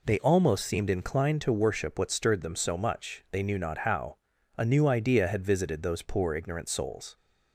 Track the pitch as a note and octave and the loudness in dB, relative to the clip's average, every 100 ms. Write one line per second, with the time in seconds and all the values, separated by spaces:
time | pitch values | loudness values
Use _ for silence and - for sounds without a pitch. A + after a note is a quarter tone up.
0 | - G#2 C3+ F3+ E3+ G2 - - G2+ F2+ | 2 2 4 6 6 2 0 -2 0 -2
1 | - C3+ C#3 D#3 C#3 G#2+ G#2+ - D#2 - | 0 0 0 0 0 2 2 0 -6 -4
2 | F#2+ - A#2 G2+ E2 E2+ - F2 A2 - | -4 0 2 0 -2 -4 -4 -2 -4 -4
3 | - - _ F#2+ G2 G2+ E2 D#2 A2+ F2+ | -10 -16 _ -4 -2 -2 -4 -4 -2 -2
4 | B1 - _ _ _ - A2+ C#3+ D3 A#2+ | -4 -14 _ _ _ -4 2 4 4 2
5 | A2+ B2 F2 G2+ F#2 F#2+ E2+ D#2 F2+ E2+ | 4 4 4 0 0 0 0 -4 -4 -4
6 | - G#2 F2 D#2 D#2+ E2+ - - D2 - | -4 -2 -2 -4 -6 -10 -6 -6 -6 -8
7 | - - _ _ _ | -16 -20 _ _ _